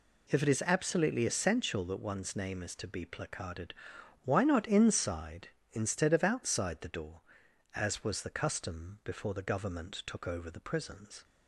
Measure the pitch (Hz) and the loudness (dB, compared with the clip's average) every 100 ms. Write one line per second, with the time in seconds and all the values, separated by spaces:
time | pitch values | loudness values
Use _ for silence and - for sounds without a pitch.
0 | _ _ _ 147 143 135 - 185 - 190 | _ _ _ 2 4 4 4 2 2 2
1 | 156 113 117 - 185 240 - 107 90 95 | 2 4 2 4 4 2 0 -2 -2 -2
2 | 110 98 92 104 95 92 87 - 90 92 | -2 -4 -4 -4 -4 -4 -8 -10 -8 -8
3 | 85 - 90 - 92 87 85 - - - | -8 -10 -10 -8 -8 -8 -10 -12 -16 -18
4 | - - - 151 285 277 214 208 226 - | -18 -10 2 4 6 4 6 6 8 6
5 | - 80 78 85 - _ _ 113 110 - | 0 -2 -6 -10 -14 _ _ -4 -2 2
6 | 156 160 - - - - 92 82 85 85 | 4 6 4 0 -2 0 0 -4 -8 -8
7 | 78 80 _ - _ _ _ - 104 - | -8 -12 _ -20 _ _ _ -4 -2 -2
8 | 110 95 - - 147 - - 82 85 104 | -2 -4 -6 -2 -2 -2 -6 -8 -10 -10
9 | - - 107 98 95 98 101 85 85 - | -10 -6 -4 -4 -2 -2 -2 -6 -8 -10
10 | - 113 - 85 82 - - 160 - 98 | -10 -8 -6 -6 -8 -12 -6 -4 -4 -14
11 | 101 - - _ | -16 -18 -20 _